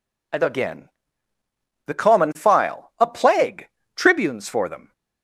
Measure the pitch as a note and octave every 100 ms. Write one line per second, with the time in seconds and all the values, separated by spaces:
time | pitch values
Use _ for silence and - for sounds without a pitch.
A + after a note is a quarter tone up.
0 | _ _ _ D3+ D#3+ C3+ G2+ D2+ _ _
1 | _ _ _ _ _ _ _ _ - D3+
2 | G3+ A3 D3+ - G#3+ E3+ F2+ - _ _
3 | E3+ - B3+ F#4 - F#3 - _ _ -
4 | F4+ E4+ E3+ A2 - A#2+ F2 C#2 _ _
5 | _ _